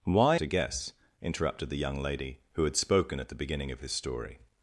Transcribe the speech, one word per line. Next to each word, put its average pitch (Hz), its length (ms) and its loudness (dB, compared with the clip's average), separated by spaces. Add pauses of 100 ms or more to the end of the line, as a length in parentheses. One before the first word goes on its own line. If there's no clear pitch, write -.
"Why, 120 340 6
to 78 100 0
guess," - 480 -2 (260)
interrupted 76 480 -2
the 71 80 -4
young 69 240 -2
lady 69 380 -6 (140)
who 80 120 2
had 73 120 0
spoken 82 440 2
at - 80 -8
the 69 60 -12
beginning 69 360 -4
of 62 100 -10
his 65 120 -8
story. 60 460 -6 (240)